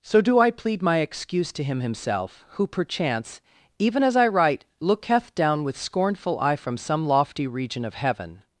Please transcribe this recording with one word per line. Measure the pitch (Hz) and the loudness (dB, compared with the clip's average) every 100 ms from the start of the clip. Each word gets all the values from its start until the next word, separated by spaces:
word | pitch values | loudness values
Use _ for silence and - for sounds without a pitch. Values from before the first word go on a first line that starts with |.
So | - 214 | 4 2
do | 214 247 | 6 4
I | 240 | 4
plead | 233 226 208 | 2 -4 0
my | 180 165 | 2 2
excuse | 151 - - 180 165 | 0 -6 -4 -4 -4
to | - | -4
him | 139 131 | -4 -2
himself, | 123 110 - 101 92 - _ | -2 -4 -4 -4 -4 -10 _
who | - | -4
perchance, | 196 - 175 - 156 113 - - _ _ _ _ | -4 -2 -6 -2 -2 -2 -6 -18 _ _ _ _
even | 220 247 | 0 2
as | 269 | 2
I | 247 240 | 4 2
write, | 190 156 139 _ _ | 4 2 0 _ _
looketh | 170 208 - 233 - | -2 -2 2 0 0
down | - 156 151 | 0 0 2
with | 143 - | -2 -6
scornful | - 185 190 202 180 151 | -6 -2 -2 -2 -4 0
eye | 143 | 0
from | 147 - 120 | 0 -4 -8
some | - 156 156 | -4 -2 2
lofty | 139 143 - | 2 2 -4
region | 135 123 127 127 | -6 -4 -6 -6
of | 117 | -6
heaven. | - 135 117 87 90 _ _ | -2 -2 -2 -8 -14 _ _